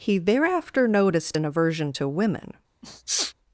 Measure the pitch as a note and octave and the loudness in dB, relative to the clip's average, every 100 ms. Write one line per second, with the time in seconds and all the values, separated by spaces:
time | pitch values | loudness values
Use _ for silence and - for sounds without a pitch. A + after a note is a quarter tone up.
0 | - G3 F3 B3 E4 F4+ - C4+ B3 G#3 | 0 0 2 2 2 0 -2 0 2 4
1 | G3 E3+ D#3+ D#3 D#3 D3+ E3 D#3+ D3 C3+ | 4 2 -2 -2 -2 0 0 0 -4 -2
2 | C#3 D3+ A3 D3 - - _ _ - - | -4 0 0 -2 -8 -20 _ _ -20 -18
3 | - - - - _ | -6 -4 -4 -10 _